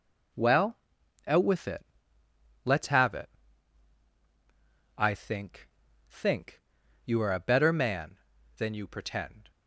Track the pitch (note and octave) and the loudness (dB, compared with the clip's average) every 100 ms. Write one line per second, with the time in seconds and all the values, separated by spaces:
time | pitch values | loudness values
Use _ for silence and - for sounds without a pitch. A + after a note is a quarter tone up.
0 | _ _ _ - A2+ C#3+ G#3 - _ _ | _ _ _ 0 4 4 2 -6 _ _
1 | _ _ - D#3+ G3 F3+ - E2+ _ _ | _ _ 0 2 2 -2 -4 -10 _ _
2 | _ _ _ _ _ _ B2+ C#3+ - C#3 | _ _ _ _ _ _ 0 0 4 4
3 | B2 D2 - _ _ _ _ _ _ _ | 4 -2 -12 _ _ _ _ _ _ _
4 | _ _ _ _ _ _ _ _ _ - | _ _ _ _ _ _ _ _ _ -2
5 | G#2+ G2+ - G2+ G2+ - - _ _ _ | -2 -2 -6 -8 -8 -18 -20 _ _ _
6 | _ - G#3 A#2+ - - _ _ _ _ | _ -4 -2 -2 -6 -20 _ _ _ _
7 | - A2+ G#2 F#2 - B2+ D#3 E3 B2 F#2 | -4 -2 0 -2 2 2 2 0 -2 -4
8 | D#2+ F#2 _ _ - - A2 G#2+ G2+ G#2+ | -10 -18 _ _ -20 -8 -6 -6 -8 -10
9 | - G#2+ D2+ G#2+ - _ | -8 -8 -8 -14 -20 _